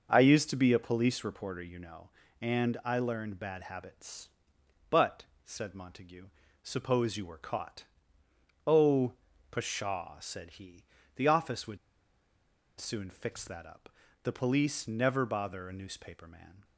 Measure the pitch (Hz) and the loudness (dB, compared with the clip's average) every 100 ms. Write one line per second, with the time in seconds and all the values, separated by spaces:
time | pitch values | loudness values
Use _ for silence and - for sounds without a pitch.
0 | - 117 135 151 147 131 131 117 - 117 | 6 8 10 8 6 2 4 4 2 2
1 | 120 - 107 92 101 90 87 87 87 82 | 2 0 -8 -8 -10 -8 -12 -14 -14 -16
2 | 85 _ _ _ 117 120 120 113 120 123 | -20 _ _ _ -2 0 0 -2 -2 -2
3 | 123 113 110 92 101 92 - 92 90 _ | -2 -4 -8 -8 -10 -10 -12 -14 -14 _
4 | - - - _ _ _ _ _ _ 160 | -18 -18 -20 _ _ _ _ _ _ 2
5 | 113 - - _ - - 104 95 90 87 | 2 -2 -20 _ -18 -10 -10 -10 -16 -18
6 | 90 90 95 _ _ _ - 127 127 123 | -18 -18 -20 _ _ _ -8 -8 0 0
7 | 117 101 87 80 - 107 85 - - _ | 0 -4 -10 -12 -8 -6 -8 -16 -20 _
8 | _ _ _ _ _ _ - 156 151 139 | _ _ _ _ _ _ 4 6 6 4
9 | 123 - _ _ _ - - - 101 92 | 2 -4 _ _ _ -8 -6 -6 -4 -4
10 | 85 101 - 98 87 - 95 90 _ _ | -8 -14 -12 -12 -14 -18 -18 -20 _ _
11 | _ - 139 160 160 117 - 104 _ _ | _ 0 2 2 0 -8 -8 -14 _ _
12 | _ _ _ _ _ _ _ - - 113 | _ _ _ _ _ _ _ -14 -8 -8
13 | 92 - 113 - - 85 80 - - _ | -8 -8 -8 -8 -12 -14 -14 -20 -20 _
14 | _ _ - - 127 139 147 - - 110 | _ _ -6 -2 0 2 0 -2 -8 0
15 | 127 131 120 107 101 92 92 95 95 - | 2 2 0 -2 -4 -8 -10 -12 -12 -14
16 | - 85 85 82 82 95 104 | -16 -18 -20 -20 -20 -20 _